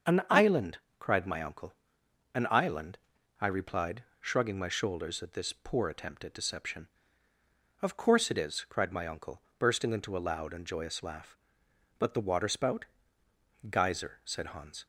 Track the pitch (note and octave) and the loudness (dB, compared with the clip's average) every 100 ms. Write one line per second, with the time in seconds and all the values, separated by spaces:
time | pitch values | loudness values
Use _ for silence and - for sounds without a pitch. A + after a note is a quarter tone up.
0 | - F3+ - C4 G#3+ E3 F#2 - _ _ | 6 4 8 8 8 6 0 -8 _ _
1 | - G2 F#2 E2 D#2 - E2+ _ _ _ | 2 2 2 -4 -4 -8 -14 _ _ _
2 | _ _ _ B2+ A#2+ A#2 B2+ D#2 D#2 - | _ _ _ -2 4 4 4 -4 -8 -14
3 | _ _ _ _ G2+ F#2+ F2+ F#2+ E2+ G2+ | _ _ _ _ -2 -2 -2 -2 -2 -6
4 | - _ - C3 A2+ F#2+ F2+ - G#2+ E2+ | -14 _ -2 0 0 -2 -4 -2 -2 -2
5 | E2 - E2+ - - - - C3 F2+ D#2+ | -6 -6 -8 -8 -8 -10 -2 0 0 -4
6 | D#2 C#2+ D#2+ - - - - - F2 _ | -10 -10 -14 -6 -6 -6 -10 -10 -14 _
7 | _ _ _ _ _ _ _ _ F#3+ - | _ _ _ _ _ _ _ _ -4 0
8 | - A#3 - - D2+ - - - F#2 F2+ | 6 6 4 -2 -2 -6 -4 -2 0 -2
9 | E2 D#2+ - - _ _ A#2+ A#2 A#2+ A2 | -4 -8 -10 -14 _ _ 2 4 0 -2
10 | G#2 F#2+ F2 E2 D#2+ E2+ F2 F2 E2 - | -2 -4 -2 -4 -6 -8 -6 -6 -4 -6
11 | F2 D#2 - - _ _ _ _ _ _ | -8 -10 -14 -20 _ _ _ _ _ _
12 | A#2+ - F#2+ F2+ G#2 - C3 G#3+ - _ | -2 0 2 2 2 0 0 0 -8 _
13 | _ _ _ _ _ _ A2 G2+ F#2 E2+ | _ _ _ _ _ _ -2 2 2 0
14 | - - - - D#2+ F2 D2 - | -6 -12 -10 -8 -8 -10 -14 -16